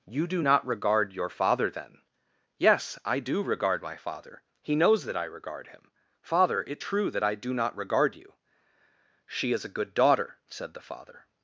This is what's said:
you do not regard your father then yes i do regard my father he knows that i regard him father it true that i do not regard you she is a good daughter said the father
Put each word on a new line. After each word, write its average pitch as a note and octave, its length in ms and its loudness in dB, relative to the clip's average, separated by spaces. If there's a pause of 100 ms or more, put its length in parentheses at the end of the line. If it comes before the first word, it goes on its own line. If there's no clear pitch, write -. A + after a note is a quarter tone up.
you C#3 220 -2
do F3 140 -2
not C#3+ 260 2
regard G#2+ 480 2
your F2+ 160 -2
father G#2+ 400 0
then C#2+ 300 -10 (580)
yes F3 480 2
i B2 140 0
do C#3 240 -2
regard G2 380 0
my D#2+ 160 -10
father - 460 -12 (180)
he D3 140 -2
knows E3+ 300 4
that G2 120 -4
i E2+ 80 -2
regard D#2 440 -10
him - 220 -20 (300)
father D#3+ 460 2
it D3 140 -8
true G3+ 320 -2
that G2+ 140 0
i G#2 120 0
do B2 180 -6
not A#2+ 220 -2
regard A2+ 400 0
you - 180 -20 (920)
she - 240 -4
is A2+ 140 -2
a G#2+ 40 -8
good G2 240 -4
daughter B2+ 440 4 (100)
said E2 260 -10
the - 80 -14
father - 440 -14 (180)